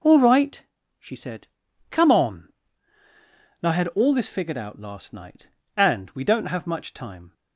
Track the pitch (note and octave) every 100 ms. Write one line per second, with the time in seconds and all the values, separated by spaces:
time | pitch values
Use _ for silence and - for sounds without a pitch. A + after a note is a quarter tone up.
0 | D4+ D#4 B3 C4 C#4+ - _ _ _ _
1 | - B2+ C3 A2+ _ _ _ _ _ -
2 | D#4+ G#3 A#2+ F2+ E2 _ _ _ _ _
3 | _ _ _ _ _ _ E3+ E3 E3+ G3
4 | C4 C4 - - E3 C3+ G#2 - G#2 G2+
5 | - G2+ F2 - _ _ _ - G3 A2
6 | F#2 - C3+ A3+ E3+ F3 F3 E3 - -
7 | A#2 F2+ F2 _ _